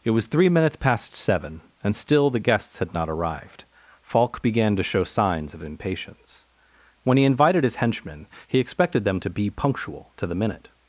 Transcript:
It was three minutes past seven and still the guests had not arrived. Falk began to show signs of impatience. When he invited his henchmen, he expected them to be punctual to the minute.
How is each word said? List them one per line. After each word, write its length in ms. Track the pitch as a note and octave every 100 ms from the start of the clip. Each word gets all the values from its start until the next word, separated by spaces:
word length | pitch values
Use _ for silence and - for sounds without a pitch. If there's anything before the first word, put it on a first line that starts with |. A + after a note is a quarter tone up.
It 80 | A#2
was 140 | A2+
three 240 | - D3+ F#3
minutes 260 | E3+ D#3+
past 380 | - C3+ A#2 -
seven 480 | - - F#2 E2 E2 - _
and 120 | G2+
still 360 | G#2 - D3 C#3+
the 80 | B2
guests 400 | B2 A2+ - -
had 120 | F2+
not 160 | E2+ D#2+
arrived. 580 | D#2+ E2+ D#2 - - - _ _ _
Falk 400 | - A#2+ B2 -
began 340 | A#2 A2 A2
to 80 | G2
show 200 | F2 G2
signs 500 | F2 - G2+ E2 D2+
of 80 | D#2+
impatience. 840 | D#2 D2+ G2 F#2 - - - - _ _ _ _ _ _
When 140 | B2+ C3
he 60 |
invited 400 | C3+ C3 D3+ F#3
his 120 | B2+ -
henchmen, 500 | A#2+ A2 - D2+ - - -
he 120 | C3
expected 440 | B2 - E3+ A#2+
them 160 | G2+ F#2+
to 100 | F#2+
be 200 | F2+ G2+
punctual 640 | - C#3 C3 - C#2+ - -
to 100 | F2
the 80 |
minute. 360 | F2 G#2+ - - _